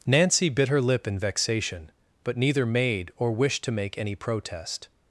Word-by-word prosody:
Nancy 175 +6 +6
bit 140 -3 +2
her 145 0 +3
lip 125 -2 +1
in 100 -2 -3
vexation, 95 -5 -1 0.3
but 120 - -3
neither 135 +2 +2
made 115 -6 0
or 120 -1 0
wished 130 +5 +1
to 135 - -3
make 100 -3 -4
any 105 -2 -4
protest. 105 -8 -6
120 Hz, 175 wpm, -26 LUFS, 100-135 Hz, 0.3 s, Nancy